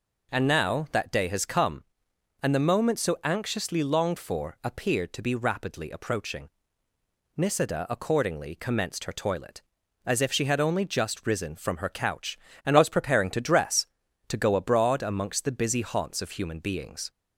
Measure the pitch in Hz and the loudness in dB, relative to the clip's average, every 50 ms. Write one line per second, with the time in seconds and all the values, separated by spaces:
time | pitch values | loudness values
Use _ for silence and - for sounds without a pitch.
0 | _ _ _ _ _ _ 123 127 131 139 147 156 107 92 110 143 156 - - 110 | _ _ _ _ _ _ 0 2 4 4 4 4 4 2 0 -2 -2 0 0 0
1 | - - - 110 95 87 101 98 - - - 175 156 98 76 67 - _ _ _ | 0 2 0 0 2 2 0 -2 -4 0 2 2 2 2 0 -6 -14 _ _ _
2 | _ _ _ _ _ _ _ _ - 139 139 135 143 165 180 208 226 233 220 - | _ _ _ _ _ _ _ _ 0 2 2 4 4 4 4 4 4 2 0 0
3 | - - 170 - - 147 170 214 208 - - 214 - - 175 165 147 139 151 160 | 0 0 -2 0 0 -2 -2 -2 -2 -6 -6 -6 -4 -2 0 0 2 2 2 2
4 | 170 170 170 - - - 90 78 73 - - _ - 123 - - - 208 156 95 | 2 2 -2 -4 -4 -4 -4 -4 -4 -6 -10 _ -8 -8 -8 -4 -2 0 0 0
5 | 87 - - - 104 123 123 117 117 120 101 - - 92 - - 80 78 - - | -2 -4 -8 -6 -2 -2 -2 0 0 -2 -2 -2 -8 -10 -8 -8 -10 -10 -10 -12
6 | - - 120 107 - - - 71 71 - _ _ _ _ _ _ _ _ _ _ | -4 -4 -4 -4 -4 -8 -10 -10 -12 -16 _ _ _ _ _ _ _ _ _ _
7 | _ _ _ _ _ _ _ - 165 202 - - 151 - 82 78 87 - 120 - | _ _ _ _ _ _ _ -2 -2 -2 0 -2 -2 -2 -2 -4 -4 -4 -6 -8
8 | - - 156 151 123 95 80 73 73 73 82 _ - 127 120 113 92 85 - - | -2 0 2 2 2 0 -2 -4 -8 -10 -10 _ -2 0 0 0 0 -2 -4 -8
9 | - - - - - 104 92 76 64 - _ - _ _ _ _ _ _ _ _ | -10 -8 -10 -4 -2 -2 -2 -2 -6 -12 _ -20 _ _ _ _ _ _ _ _
10 | _ 123 127 117 135 131 - - 147 135 143 143 151 160 170 190 202 - - 127 | _ -2 0 2 2 0 0 0 2 2 2 2 2 2 2 0 -2 0 0 0
11 | 110 110 - - _ 117 110 92 90 76 78 - - 107 90 82 98 90 _ - | 0 0 -4 -4 _ 0 0 0 -2 -8 -8 -4 -4 -4 -2 -2 -4 -6 _ -2
12 | 135 107 85 - - - - - - - - - _ 139 143 147 160 - - 175 | -2 -2 -2 -4 -8 -10 -10 -10 -18 -20 -20 -6 _ 6 8 8 6 8 2 -2
13 | - 139 143 110 95 92 - 120 120 - 170 156 95 - - - - _ _ _ | 2 4 4 4 4 2 -2 -4 0 4 2 2 2 2 -2 -2 -2 _ _ _
14 | _ _ _ _ _ _ - 110 - 107 101 95 92 - 120 113 113 120 135 131 | _ _ _ _ _ _ -4 0 2 4 4 4 4 4 4 4 4 4 2 0
15 | 117 104 101 98 98 98 - - - 143 127 - 117 113 120 123 107 - - 110 | -2 -2 -2 -2 -2 -2 -4 -4 -4 -4 -2 0 0 0 0 -2 -2 0 -2 -2
16 | 82 - - - 98 - - - 98 82 80 80 - 104 95 82 67 50 - - | -2 -2 -6 -8 -8 -6 -6 -6 -4 -4 -6 -4 -4 -4 -4 -4 -6 -10 -12 -12
17 | - - _ _ _ _ _ | -12 -12 _ _ _ _ _